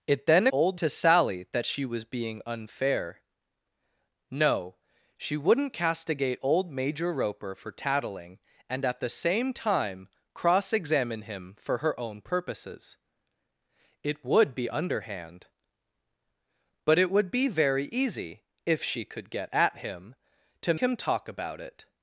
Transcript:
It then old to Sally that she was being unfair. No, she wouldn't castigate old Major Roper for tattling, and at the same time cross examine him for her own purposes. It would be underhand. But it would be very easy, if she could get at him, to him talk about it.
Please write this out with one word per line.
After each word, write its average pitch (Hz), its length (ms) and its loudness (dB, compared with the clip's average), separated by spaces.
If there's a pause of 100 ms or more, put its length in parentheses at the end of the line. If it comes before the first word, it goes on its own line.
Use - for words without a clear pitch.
It 143 180 0
then 185 240 8
old 180 300 2
to 165 120 0
Sally 131 600 4
that 120 140 -2
she - 200 -2
was 117 200 -4
being 113 400 -6
unfair. 113 760 -4 (1080)
No, 123 460 0 (420)
she - 180 -6
wouldn't 226 380 2
castigate 147 680 -2
old 170 300 2
Major 147 420 -2
Roper 104 420 -4
for - 160 -10
tattling, 101 680 -4 (300)
and 135 160 -2
at 123 160 -2
the 123 80 0
same 226 440 0
time 104 540 -2 (260)
cross 180 380 4
examine 143 520 0
him 98 340 -10
for 123 220 -2
her 147 200 0
own 110 220 -6
purposes. - 760 -6 (1040)
It 147 220 -4
would 151 320 4
be 120 140 -2
underhand. 104 760 -6 (1400)
But 156 120 6
it 180 140 2
would 196 180 2
be 254 180 0
very 143 440 2
easy, 123 520 -4 (220)
if 165 160 2
she - 220 -4
could 98 260 -10
get 98 240 -6
at 156 260 2
him, 98 360 -10 (460)
to 165 200 0
him 254 160 0
talk - 320 -2
about 85 340 -8
it. - 240 -14 (160)